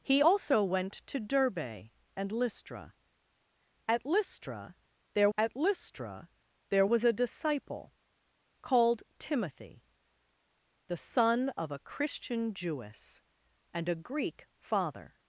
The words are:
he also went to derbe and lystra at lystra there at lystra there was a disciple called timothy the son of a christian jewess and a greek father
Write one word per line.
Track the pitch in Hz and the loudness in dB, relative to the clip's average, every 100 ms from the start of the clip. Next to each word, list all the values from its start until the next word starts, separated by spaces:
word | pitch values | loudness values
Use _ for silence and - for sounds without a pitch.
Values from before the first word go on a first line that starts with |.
he | - 277 | 2 4
also | 285 403 - 233 | 6 4 4 2
went | 196 185 190 - - | 4 0 -2 -8 -8
to | 269 | -6
derbe | 214 269 262 180 127 107 110 _ _ | 0 2 2 0 -6 -8 -14 _ _
and | - 196 | -6 -4
lystra | 226 247 - - 113 82 _ _ _ _ _ _ _ _ _ - | -2 -2 -4 -10 -12 -12 _ _ _ _ _ _ _ _ _ -2
at | 233 | 0
lystra | 269 370 392 - - 110 101 - _ _ _ | 2 0 0 -6 -8 -8 -10 -16 _ _ _
there | 208 208 208 | 2 4 4
at | 226 | 0
lystra | 254 339 392 - - 113 95 - _ _ _ _ | 2 0 0 -8 -8 -10 -10 -14 _ _ _ _
there | 196 | 2
was | 196 226 | 4 4
a | 233 | 4
disciple | 214 247 - 302 294 - 110 - _ _ _ _ _ _ _ | 2 -2 0 -2 -2 -4 -10 -10 _ _ _ _ _ _ _
called | - 247 233 240 - _ | 2 4 6 2 -6 _
timothy | - 277 170 - 104 - _ _ _ _ _ _ _ _ _ _ _ | -2 0 -2 -6 -18 -18 _ _ _ _ _ _ _ _ _ _ _
the | 175 | -6
son | - - 226 233 262 - | 0 2 4 4 0 -4
of | 151 | -6
a | 143 | -6
christian | - - 285 - - 233 226 | -10 -4 -4 -4 -6 -4 -2
jewess | 190 175 143 107 - - - _ _ _ _ _ | -4 -4 -4 -8 -14 -16 -18 _ _ _ _ _
and | 170 170 | -4 -2
a | |
greek | 165 170 294 208 - - _ | -4 -4 -2 -2 -4 -20 _
father | - 208 170 110 73 _ | -2 0 0 -4 -14 _